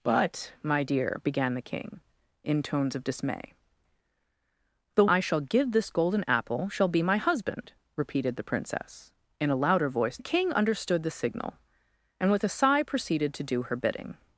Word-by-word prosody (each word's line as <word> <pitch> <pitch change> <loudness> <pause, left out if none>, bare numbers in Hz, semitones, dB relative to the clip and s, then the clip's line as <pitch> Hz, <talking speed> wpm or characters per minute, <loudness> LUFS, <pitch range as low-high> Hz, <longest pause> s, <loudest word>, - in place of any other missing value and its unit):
'But, - - +1
my 145 -1 +2
dear' 135 -1 -1
began 135 -3 0
the 125 - -4
king, - - -9 0.4
in 150 -1 0
tones 140 -2 -1
of 135 - -6
dismay. 130 -1 -5 1.4
'The 205 - +8
I 185 -3 +6
shall 165 -4 0
give 240 - +2
this 225 -2 +1
golden 180 +4 +1
apple 120 - +1
shall 195 -1 +2
be 170 -2 +2
my 190 +3 +3
husband,' 300 - -2 0.2
repeated 135 -4 -2
the - - -6
princess, - - -6 0.3
in 150 -1 +1
a 135 -1 +1
louder 160 -1 +4
voice 120 -2 -1
the 250 - -12
king 355 +1 +2
understood 210 - +1
the 160 - -2
signal, 120 -6 -5 0.7
and 185 - +3
with 205 +1 +2
a - - +3
sigh 280 +6 +4
proceeded 160 - -1
to 145 - -6
do 125 -3 -2
her 125 - -4
bidding. 125 - -3
160 Hz, 175 wpm, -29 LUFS, 135-205 Hz, 1.4 s, The